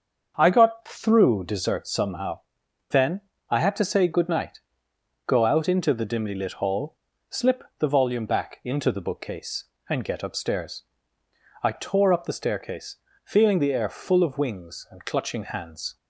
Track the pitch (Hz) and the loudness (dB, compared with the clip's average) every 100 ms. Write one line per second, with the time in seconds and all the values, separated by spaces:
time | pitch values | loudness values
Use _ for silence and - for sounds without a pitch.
0 | _ _ _ - 165 185 226 226 - - | _ _ _ 2 4 8 6 4 -18 -6
1 | - 226 160 104 85 101 - 92 - - | 2 6 6 4 -2 -4 -2 -2 -4 -4
2 | 101 87 95 82 _ _ _ _ _ 139 | -2 -4 -6 -8 _ _ _ _ _ 2
3 | 135 190 _ _ _ 117 165 - 202 196 | 2 -2 _ _ _ 0 0 0 0 2
4 | 180 175 170 160 90 - _ _ _ _ | 2 2 0 -2 -4 -14 _ _ _ _
5 | _ _ - 127 113 151 160 185 160 113 | _ _ 0 4 4 2 2 0 0 0
6 | 110 117 107 98 92 - 98 98 147 _ | -2 -2 -2 -4 -6 -4 -4 -2 -6 _
7 | _ _ _ - 247 254 - _ 147 139 | _ _ _ -2 0 0 -8 _ 0 2
8 | 127 120 110 107 87 - - 143 139 98 | 2 -2 -2 -2 -2 -10 -6 -2 0 -2
9 | 87 87 - 90 - - - _ _ 143 | -6 -6 -8 -10 -8 -12 -12 _ _ -6
10 | 110 87 98 - - 98 85 - _ _ | -4 -6 -6 -6 -4 -4 -6 -16 _ _
11 | _ _ _ _ _ - 117 - - 196 | _ _ _ _ _ -4 -4 -4 -2 2
12 | 196 175 - - 123 104 - 87 - - | 2 2 -2 -6 -4 -4 -6 -10 -12 -20
13 | _ _ _ 208 220 185 143 127 107 - | _ _ _ 4 4 4 2 0 -2 -6
14 | - 185 165 135 139 98 85 - - 92 | 0 2 2 0 -4 -4 -12 -18 -18 -14
15 | - - - 117 98 98 82 80 - - | -6 -4 -4 -8 -6 -10 -10 -12 -14 -14